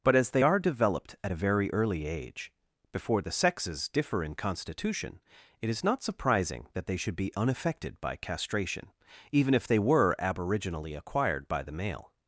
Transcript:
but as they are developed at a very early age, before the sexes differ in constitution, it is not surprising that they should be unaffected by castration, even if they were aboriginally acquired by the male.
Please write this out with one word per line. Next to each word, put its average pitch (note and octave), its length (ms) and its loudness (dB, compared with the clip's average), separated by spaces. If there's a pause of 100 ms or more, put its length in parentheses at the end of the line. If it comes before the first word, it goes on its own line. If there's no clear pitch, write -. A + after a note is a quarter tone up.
but C3 120 6
as B2+ 160 6
they C3 120 4
are D#3+ 180 6
developed A#2 640 0
at F#2+ 100 -2
a E2 100 -2
very G2+ 320 2
early G2 340 0
age, D2+ 460 -8 (400)
before G#2 280 0
the - 100 -8
sexes - 580 -2
differ A2+ 340 -2
in D2+ 120 -6
constitution, - 880 -6 (400)
it A2 80 -2
is A2+ 160 -2
not A3+ 180 2
surprising G2 720 0
that F#2 140 -6
they F#2 100 -2
should F2 200 -4
be F#2+ 200 -2
unaffected B2+ 640 -2
by C2 160 -6
castration, - 760 -6 (420)
even C3+ 220 4
if A#2 120 2
they A2 120 4
were A2 400 4
aboriginally F2 760 -2
acquired D#2 520 -2
by D2 140 -2
the C#2+ 100 -10
male. D#2+ 420 -6 (140)